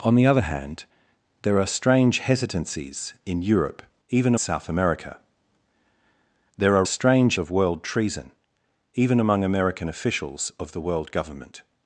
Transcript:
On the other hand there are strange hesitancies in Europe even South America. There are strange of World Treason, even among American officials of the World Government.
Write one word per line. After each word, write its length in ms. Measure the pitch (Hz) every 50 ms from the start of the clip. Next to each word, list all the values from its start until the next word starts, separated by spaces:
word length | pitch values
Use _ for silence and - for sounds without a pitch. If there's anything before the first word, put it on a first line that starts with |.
| -
On 120 | 117 117
the 100 | 123 127
other 160 | 135 139 131
hand 440 | 101 78 78 69 69 71 78 - - _ _ _ _ _ _ _ _ _ _ _ -
there 160 | 104 101 98
are 80 | 95
strange 520 | - - - - 131 131 131 127 123 - -
hesitancies 920 | - - 131 127 123 - - 87 76 - - 82 71 67 69 - - - - _ _
in 160 | 98 90 87 90
Europe 400 | 101 110 95 73 69 - - - _ _ _ _ _
even 260 | 123 127 123 127 120 113
South 300 | - - 85 76 - -
America. 500 | 80 90 92 87 80 - - 69 - - _ _ _ _ _ _ _ _ _ _ _ _ _ _ _ _ _ _ _ _ _ _ _ _ _ _ _ -
There 180 | 98 98 101
are 80 | 95 95
strange 520 | - - - - 131 131 131 127 120 - 95
of 140 | 85 -
World 320 | 90 95 98 87 87 80 -
Treason, 480 | - - 120 110 101 - - 64 65 _ _ _ _ _ _ _ _ _ _ _ _ _
even 260 | 123 123 123 127 120
among 240 | 110 107 104 98 98
American 440 | 95 98 95 92 92 90 - 92 82
officials 640 | 80 - - 120 107 - - 71 67 69 - - _ -
of 140 | 92 80
the 80 | - -
World 320 | 80 87 87 80 76 -
Government. 500 | - 90 76 78 73 69 62 - - - _ _ _ _ _